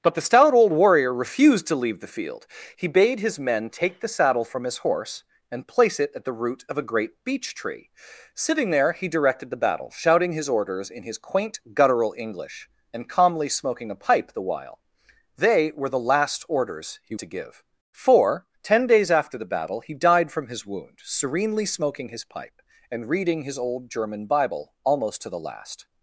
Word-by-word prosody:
But 170 -1 +3
the 165 - -3
stout 270 - +7
old 230 -3 +7
warrior 155 -7 +5
refused 205 - +4
to 160 - 0
leave 120 -5 -3
the - - -14
field. 450 +9 -10 0.3
He 180 - -4
bade 205 +9 +4
his 220 -3 -3
men 120 -5 -2
take 175 +6 -4
the - - -4
saddle 130 - +2
from 130 +1 -8
his 125 - -5
horse - - -4 0.3
and 120 +2 -10
place 240 -4 +3
it 145 - -1
at - - -12
the 130 - -5
root 120 +2 -6
of - - -8
a 150 - -4
great 110 -1 -4
beech 260 +1 -5
tree. 450 0 -10 0.4
Sitting 315 - -1
there 145 +2 +3
he 185 +2 -6
directed 150 -6 0
the - - -6
battle, - - -2
shouting 170 +2 +3
his 155 -3 -5
orders 95 -3 -3
in - - -15
his 110 - -9
quaint 210 +3 -4
guttural 125 -5 +3
English, 110 -5 -11 0.2
and 115 +1 -11
calmly 170 -5 +3
smoking 120 -5 -4
a - - -8
pipe 100 - +1
the - - -8
while. - - -8 0.6
They 155 0 +3
were 135 -2 -4
the 130 0 -2
last 135 +4 +1
orders 430 - -4
he - - -10
to - - -9
give. 485 +1 -12 0.3
For, - - +4 0.2
ten 230 +4 +3
days 210 -6 +5
after 150 -4 +1
the 110 - -10
battle 80 +8 -5
he 155 - -12
died 170 +1 +4
from 155 -6 -6
his 120 -4 -9
wound, 100 -2 -12
serenely 210 +9 -2
smoking 150 - -4
his 115 -1 -10
pipe, - - -15 0.3
and 115 -1 -9
reading 170 -4 -1
his 140 0 -8
old 125 0 -6
German 105 -2 -7
Bible 145 - -1
almost - - -1
to - - -10
the - - -8
last. - - -13
150 Hz, 195 wpm, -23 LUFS, 120-195 Hz, 0.6 s, stout